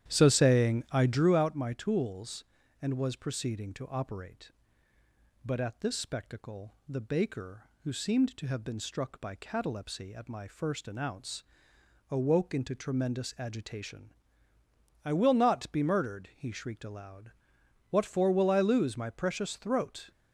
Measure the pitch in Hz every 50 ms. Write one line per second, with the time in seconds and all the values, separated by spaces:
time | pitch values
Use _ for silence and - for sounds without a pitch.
0 | _ - - - 156 143 - - 147 131 127 123 120 117 113 117 - _ - 135
1 | 127 127 117 139 156 180 180 160 156 156 151 147 127 117 120 - - 208 220 190
2 | 135 107 92 92 110 - - - - _ _ _ _ _ _ _ 143 139 135 127
3 | 135 131 127 _ - 151 127 - - 127 110 104 104 98 95 - 131 131 135 131
4 | 135 - 107 95 92 87 87 _ - - _ _ _ _ _ _ _ _ _ _
5 | _ _ _ _ _ _ _ _ - 113 127 120 127 117 - _ - 233 247 -
6 | - _ - 113 - _ - 107 - - 107 98 98 107 _ _ _ - 135 135
7 | 110 - 147 160 214 - - - 92 92 98 107 - _ _ _ _ 151 127 -
8 | - - 220 254 262 254 - - 151 131 131 123 107 135 113 113 - - - 156
9 | 131 - - - - 101 98 - - - - 226 - 156 117 101 95 - - -
10 | 98 95 110 117 117 - 117 107 101 95 - - 165 156 147 - - 113 101 117
11 | 143 135 95 95 - - - - _ _ _ _ _ _ _ _ _ _ _ _
12 | _ _ 139 135 127 139 156 175 175 _ - 139 123 - 131 - - 143 131 131
13 | 131 123 123 127 123 - - - 127 120 110 113 101 - - 104 98 - - 98
14 | 98 107 _ _ _ _ _ _ _ _ _ _ _ _ _ _ _ _ _ _
15 | _ 147 151 170 226 269 269 226 240 247 196 131 - - - 151 147 151 196 202
16 | 143 113 101 98 92 - _ _ - 123 107 - - 127 110 _ - 107 104 104
17 | 101 98 95 95 107 113 _ _ _ _ _ _ _ _ _ _ _ _ - 196
18 | 202 - - 185 185 190 185 190 190 190 190 196 196 202 247 254 170 131 110 117
19 | 113 117 - - - 185 - - 208 - - - - 196 254 247 165 - - -
20 | - - _ _ _ _